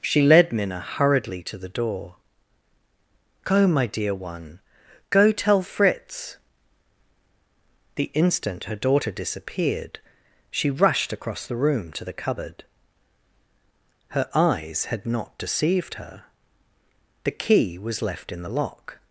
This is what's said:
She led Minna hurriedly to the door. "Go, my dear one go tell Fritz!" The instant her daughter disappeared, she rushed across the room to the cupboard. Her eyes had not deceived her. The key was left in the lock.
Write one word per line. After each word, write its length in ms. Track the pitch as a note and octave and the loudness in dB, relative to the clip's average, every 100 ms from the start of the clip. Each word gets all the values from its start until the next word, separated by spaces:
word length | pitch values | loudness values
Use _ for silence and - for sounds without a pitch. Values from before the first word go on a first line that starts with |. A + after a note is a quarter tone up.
She 220 | - D3 | 2 4
led 280 | C#3+ D#3+ E3+ | 8 8 6
Minna 300 | A2+ G2+ F2+ | 0 -2 -4
hurriedly 600 | - - C#3+ C#3 G#2 F#2 | -8 0 2 2 0 -10
to 140 | - F#2+ | -8 -10
the 120 | F#2 | -8
door. 460 | A2 A#2 F#2+ F#2 - _ _ _ _ _ _ _ _ _ _ _ _ | -4 -2 -4 -8 -16 _ _ _ _ _ _ _ _ _ _ _ _
"Go, 220 | - G3 G3 | 0 4 4
my 180 | D3+ A#2+ | 4 0
dear 280 | - G#2 | -2 -2
one 440 | G2 F2+ E2+ D#2+ E2+ _ _ _ - _ | -2 -6 -10 -12 -16 _ _ _ -20 _
go 200 | G3 G#3+ | 4 6
tell 300 | G#3 G#3+ G3+ | 4 2 2
Fritz!" 760 | F3+ - G3 - - - - - _ _ _ _ _ _ _ _ _ _ _ _ _ _ _ | 2 2 2 2 -10 -14 -14 -16 _ _ _ _ _ _ _ _ _ _ _ _ _ _ _
The 160 | - C#3 | -4 -2
instant 520 | D3 F3 - G#2+ F2+ | 2 2 2 -4 -6
her 100 | - | -6
daughter 360 | G#2+ C3 C#3 G#2+ | -2 2 2 0
disappeared, 880 | F#2+ F2 - - - E3 F2+ D#2+ - _ _ _ _ _ | -4 -6 -8 -8 -2 0 -2 -6 -14 _ _ _ _ _
she 200 | - C#3+ | -2 -2
rushed 440 | C#3 F3+ - - | 2 2 2 -4
across 340 | - - G2 | -6 -6 -8
the 120 | - A#2+ | -6 0
room 340 | D3 C3+ E2 | 0 0 -4
to 120 | - | -10
the 80 | F#2+ | -10
cupboard. 500 | - - A2+ D2+ - - _ _ _ _ _ _ _ _ _ _ _ _ _ _ | -6 -6 -4 -8 -12 -20 _ _ _ _ _ _ _ _ _ _ _ _ _ _
Her 200 | C#3 C3 | -4 0
eyes 520 | D3+ F3 F#2+ D#2 D#2 | 2 2 2 -4 -6
had 200 | - A2 | -4 -4
not 320 | A#2 A#2 - - | -2 -4 -4 -8
deceived 580 | - - D#3 F#3 - | -6 0 2 0 -2
her. 300 | - E2+ F#2+ - _ _ _ _ _ _ _ _ _ | -12 -12 -16 -20 _ _ _ _ _ _ _ _ _
The 60 | - | -6
key 460 | - - G#3+ G2+ F2 | -6 4 4 4 -4
was 240 | G#2+ A2+ | -6 -4
left 300 | G#2 E2+ - | -4 -4 -8
in 120 | F2 | -8
the 60 | F2 | -4
lock. 520 | B2 B2+ - - - _ | -2 -4 -6 -20 -20 _